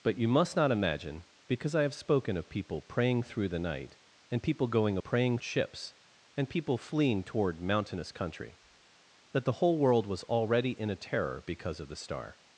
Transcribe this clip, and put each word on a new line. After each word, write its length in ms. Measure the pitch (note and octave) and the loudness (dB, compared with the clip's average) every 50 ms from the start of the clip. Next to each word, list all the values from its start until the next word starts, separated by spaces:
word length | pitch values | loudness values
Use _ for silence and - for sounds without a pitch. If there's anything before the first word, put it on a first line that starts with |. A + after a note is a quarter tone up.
| _ | _
But 140 | A#2 G2+ | 0 0
you 100 | G#2+ A2+ | 2 2
must 280 | A2+ B2 D3 F3 F3 - | 4 4 4 2 2 2
not 160 | F3+ D3+ C3+ | 2 2 4
imagine 540 | A#2+ G#2 G2+ E2+ D2+ D2 - D2+ D2 E2+ F2 _ _ _ _ | 4 2 2 2 0 -2 -6 -8 -10 -10 -12 _ _ _ _
because 280 | - B2+ - - D3+ D#3 | -4 -2 -2 -2 -2 0
I 80 | D#3+ D3 | 2 0
have 100 | C#3+ C3+ | 0 -2
spoken 420 | - - - D3+ C#3 - - F#2+ | -6 0 2 2 2 2 0 -2
of 140 | E2+ D#2 - | -2 -4 -4
people 320 | - G#2+ F#2 - - D#2 | -6 -6 -4 -4 -6 -6
praying 420 | - - - A#2+ A#2+ B2 B2 A#2+ A#2 | -6 -4 0 2 2 4 2 2 0
through 260 | - - A2+ G2+ F#2 | -2 -2 -2 0 0
the 100 | E2+ E2+ | 0 -2
night 380 | F2 F2 D2+ C2+ C2+ B1 - - - - _ _ _ _ | -2 -2 -2 -4 -8 -10 -16 -20 -20 -20 _ _ _ _
and 100 | B2 A#2+ | -4 -2
people 260 | - D#3+ D3+ - C3+ | 0 -2 0 0 -2
going 300 | A#2+ A2+ A2+ G#2+ G#2+ G2 | 2 2 2 2 4 0
praying 420 | F#2 - - - A#2+ B2+ B2 A#2+ A#2 | 0 -2 0 0 2 2 2 0 0
ships 540 | - - - C#3 - - - - - - - _ _ _ _ _ _ _ _ | -2 -2 -2 -2 -2 -2 -6 -14 -16 -16 -18 _ _ _ _ _ _ _ _
and 120 | - C#3 - | -4 -4 -2
people 280 | - E3+ D3+ - C3 | -2 -4 0 0 -2
fleeing 460 | A#2 - - - D3+ D3+ C3+ A2 F#2+ F2+ | -2 -2 -4 0 2 4 4 4 2 -2
toward 380 | - - A2+ G2+ F#2 E2 D#2+ | -2 0 0 0 0 0 -2
mountainous 500 | F2 F#2 G#2 G#2+ G#2 - - F2 D#2 - | 0 0 2 0 0 -2 -6 -6 -6 -8
country 460 | - - G2 D#2+ D2+ - - A#1 - - - - - _ _ _ _ _ _ _ _ - _ _ | -6 -6 -6 -6 -6 -10 -14 -14 -14 -20 -20 -20 -20 _ _ _ _ _ _ _ _ -20 _ _
that 140 | - C3+ B2 | -4 0 0
the 80 | C3 A#2+ | 0 0
whole 260 | - F#3 F3 E3+ D#3 | 2 2 2 4 4
world 260 | C#3+ B2+ B2 A#2 G2+ | 6 6 6 4 4
was 180 | G2+ F#2+ F2+ - | 2 -4 -6 -2
already 540 | - A#2+ A#2 A2+ G#2+ A#2 A#2+ B2 B2+ A#2 - | 0 0 0 2 4 2 2 2 0 -4 -2
in 120 | A2 G#2+ | -2 -2
a 40 | G2 | -2
terror 480 | - - - - A#2 F2 C2+ B1+ C2 - | -4 -4 -4 -2 0 0 -2 -4 -6 -6
because 320 | - E2+ - - F2+ D2+ - | -8 -8 -4 -4 -6 -6 -6
of 100 | D#2 C#2 | -8 -12
the 60 | C#2+ | -12
star. 440 | - - - D#2+ C2+ A1+ A1 - - - - _ | -14 -10 -8 -8 -8 -8 -12 -16 -20 -20 -20 _